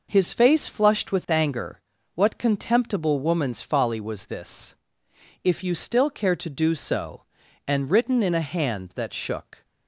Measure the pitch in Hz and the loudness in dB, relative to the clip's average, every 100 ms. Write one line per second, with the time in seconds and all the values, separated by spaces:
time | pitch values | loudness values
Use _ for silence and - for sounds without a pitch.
0 | _ 196 180 - 247 311 - - 208 214 | _ 0 0 2 4 4 -2 2 2 2
1 | - 190 - 160 151 127 87 - _ _ | -2 -4 0 2 2 -2 -6 -12 _ _
2 | _ - 208 - 240 208 - 240 233 185 | _ 0 0 2 0 0 2 0 2 -2
3 | 156 143 147 170 135 117 - 147 123 113 | 0 0 2 0 0 -4 -2 0 2 -2
4 | 104 104 - 101 87 - - _ _ _ | -6 -8 -8 -10 -10 -18 -20 _ _ _
5 | _ _ - _ 180 175 185 170 - 240 | _ _ -20 _ -2 0 -2 -4 0 2
6 | 294 - 196 175 160 139 160 160 - 113 | 2 0 0 0 -4 0 0 0 -2 -4
7 | 82 82 _ _ _ _ - 143 135 202 | -4 -12 _ _ _ _ -4 -2 2 2
8 | 247 254 196 170 151 175 139 101 92 - | 2 0 2 0 -2 -2 -2 -2 -6 -6
9 | 110 - - 87 _ - _ _ | -6 -6 -6 -6 _ -20 _ _